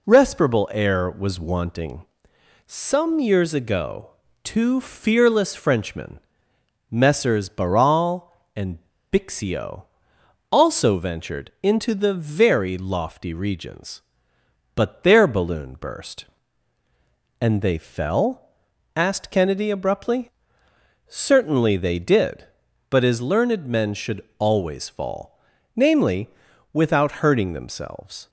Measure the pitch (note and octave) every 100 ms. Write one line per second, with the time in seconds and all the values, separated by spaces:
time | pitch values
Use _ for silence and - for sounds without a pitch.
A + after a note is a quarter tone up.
0 | - B3 C4 - D3 A2+ G2+ G#2+ G#2 F#2
1 | F2+ E2+ G2 F2+ E2 F2 F2 - D#2+ B1
2 | - _ _ _ _ _ _ - - C#4
3 | E4 D#4+ A#3+ F#3 E3+ D3+ A2+ F#2+ C2+ G1+
4 | - _ _ _ - A3 A#3 C4 - -
5 | - A3+ A#3+ A3 F#3+ - - A#2+ - -
6 | - - _ _ _ _ _ _ _ A2+
7 | C3+ C#3+ B2+ G#2+ F#2+ - F2+ G2+ C3+ D#3+
8 | F3 F3+ _ _ _ - F#2+ E2 _ _
9 | _ G3 - - G2 D#2+ G1+ G2 - _
10 | _ _ _ _ _ A3+ E4 - A#2+ F#2+
11 | F2+ E2 - D2 C2+ _ F#3+ A3 - G#3
12 | G3+ F#3+ D3 D3+ A3+ C3 F#2 F#2 F#2+ F#2
13 | D#2+ - F2 E2 G2+ F2+ A#1+ G1+ - -
14 | _ _ _ _ _ _ _ - G#2+ -
15 | F3 A3 F#3 G#2 F2 D#2+ C2+ C2 C#2+ A#1
16 | - - - _ _ _ _ _ _ _
17 | _ _ _ _ A#2 G#2+ G2 E2 - -
18 | D2+ G2 A3 B3+ _ _ _ _ _ -
19 | F3+ F#3+ - G3 F#3 G3 G#3 G3 F#3+ G3+
20 | - B3 A#3 _ _ _ _ _ _ _
21 | _ - - C#4 - C3+ A2+ G2 F2 F2
22 | F2+ G3+ D3 - - _ _ _ _ C3
23 | B2 A#2 B2 G#3 A#3+ A3 C3+ A#2 G#2+ G2+
24 | - G2+ - _ G#2+ G#2+ E2+ C2+ - -
25 | B1+ G1+ - _ _ _ _ - C#4+ D#4
26 | C#3+ F#2 A2+ _ _ _ _ D3+ D#3+ D3
27 | D3 - D#3 C3 F#2 D2+ A#1+ - - G1+
28 | - - -